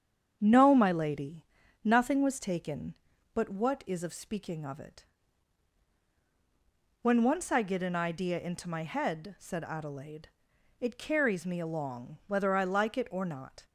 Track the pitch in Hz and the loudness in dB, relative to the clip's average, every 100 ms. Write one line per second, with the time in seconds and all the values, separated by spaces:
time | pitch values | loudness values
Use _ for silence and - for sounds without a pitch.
0 | _ _ _ _ 208 247 277 269 196 170 | _ _ _ _ 6 10 10 8 6 2
1 | 156 147 143 165 _ _ _ _ 208 233 | -2 -4 -8 -12 _ _ _ _ 4 4
2 | 240 277 277 254 - 170 - 147 165 - | 4 2 2 -2 -4 -4 -4 -8 -10 -14
3 | _ _ _ - 214 196 240 277 - 180 | _ _ _ -4 -4 -2 -2 -2 -6 -6
4 | 170 - - 208 - 160 147 143 - - | -6 -10 -10 -10 -8 -8 -8 -12 -16 -20
5 | _ _ _ _ _ _ _ _ _ _ | _ _ _ _ _ _ _ _ _ _
6 | _ _ _ _ _ _ _ _ _ _ | _ _ _ _ _ _ _ _ _ _
7 | 233 240 233 349 - 277 190 190 185 175 | 2 4 4 2 0 0 0 -2 -2 -2
8 | 170 165 180 170 175 170 175 165 160 269 | -2 -2 -2 -2 -4 -8 -8 -8 -6 -4
9 | 269 160 185 180 - 165 147 156 151 139 | -4 -4 -12 -18 -8 -8 -6 -8 -8 -12
10 | 147 151 - _ _ _ _ _ 247 - | -14 -16 -20 _ _ _ _ _ -6 -6
11 | - 302 269 180 175 175 160 160 139 123 | -2 2 2 0 -4 -6 -4 -4 -6 -8
12 | 131 151 - 196 196 190 185 202 220 262 | -12 -18 -4 0 2 2 2 0 0 -2
13 | 226 185 190 139 131 - _ | -6 -6 -6 -6 -12 -20 _